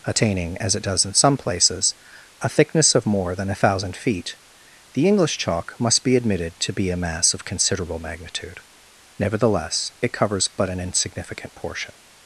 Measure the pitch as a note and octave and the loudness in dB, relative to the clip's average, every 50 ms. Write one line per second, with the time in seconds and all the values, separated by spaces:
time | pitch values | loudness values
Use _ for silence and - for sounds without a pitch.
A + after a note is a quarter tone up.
0 | - - G2+ - B2 G#2+ G2 F#2 F2 E2 F2+ - - F#2 F#2+ G2 - G2+ F#2+ F2+ | -4 -2 0 2 2 2 2 0 -4 -4 -6 -6 -2 -2 -2 0 0 -2 0 0
1 | - G2 F2+ - - C#3 C#3+ B2 - B2 F2+ F2 - - F2+ F2+ - - - - | 0 2 2 4 4 4 4 2 -2 -4 0 2 2 0 2 0 -2 -2 -2 -4
2 | - - - - - - - - - A#2+ - - D3+ - - E3 C#3+ - - C3 | -20 -20 -20 -20 -20 -20 -12 -4 -4 2 4 4 4 4 4 4 4 6 4 4
3 | - A2 G#2 G2 F#2 F2 F2+ F#2 G2 G2 F#2 - - A2 G2 F#2 G2+ F#2 F2+ - | 2 2 0 0 0 -2 -4 -4 -2 -4 0 2 2 2 4 2 -4 -6 -8 -4
4 | - C3+ G#2+ F2 - - - - - - - - - - - - - - - B2+ | -2 -2 -2 -2 -4 -10 -12 -14 -20 -20 -20 -20 -20 -20 -20 -20 -20 -6 -2 2
5 | D3+ G3 G#3 G3+ E3 C#3+ - - - G#2 E2+ E2+ - - - - A#2+ A#2 - - | 4 4 4 4 2 2 0 -2 -2 -2 -2 -2 -4 -8 -6 -2 0 2 2 2
6 | - C3 B2+ B2 A#2+ A2+ G2 F2 E2+ E2 - - - - G2 - G2 F2+ F2+ F2 | 4 4 2 4 4 2 0 0 -2 -6 -6 -6 -6 -4 -2 -2 -2 -2 0 -2
7 | F2 E2+ E2 E2 - - - - - - G2 F2+ - - G2+ F2+ F2 E2 E2 D#2+ | -2 -4 -2 2 2 2 0 0 -6 -8 -4 -2 0 0 0 -2 -2 -6 -6 -8
8 | E2 E2 E2+ E2 E2 D#2 - - - - F2+ - - - - - - - - - | -6 -10 -10 -10 -12 -12 -10 -10 -12 -12 -16 -18 -20 -20 -20 -20 -20 -20 -20 -20
9 | - - - - - G2 A2 G#2 B2 A2+ G2+ F2+ D#2+ E2 - - - - - - | -20 -20 -6 -4 -2 -2 2 2 4 4 4 2 0 -2 -4 -4 -6 -6 -6 -4
10 | - A#2+ - - A#2+ G#2 G#2 F#2+ - - - - G2+ F2+ F#2 F2+ F2+ F#2 - - | -4 -4 2 0 0 2 2 0 -2 -2 0 -2 -2 -2 -2 -4 -6 -2 -2 -2
11 | - F#2 - - - - - - - - - - - E2 D#2 - - - - - | -4 -2 -6 -10 -10 -10 -12 -14 -14 -14 -12 -10 -10 -8 -8 -8 -12 -12 -14 -20
12 | - - - - - | -20 -20 -20 -20 -20